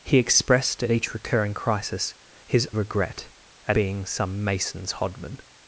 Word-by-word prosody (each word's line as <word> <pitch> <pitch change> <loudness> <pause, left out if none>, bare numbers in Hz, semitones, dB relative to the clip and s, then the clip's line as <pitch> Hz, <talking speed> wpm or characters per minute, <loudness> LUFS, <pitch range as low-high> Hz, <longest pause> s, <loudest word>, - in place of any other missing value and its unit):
He 140 - +4
expressed 125 +1 +5
at 120 - -1
each 115 0 +1
recurring 105 -1 -1
crisis 110 -1 -2 0.3
his 120 - +3
regret 105 -3 -3 0.4
at - - +3
being 100 -2 0
some 95 +1 -3
mason's 100 -1 -2
hodman. - - -7
105 Hz, 135 wpm, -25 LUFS, 100-115 Hz, 0.4 s, expressed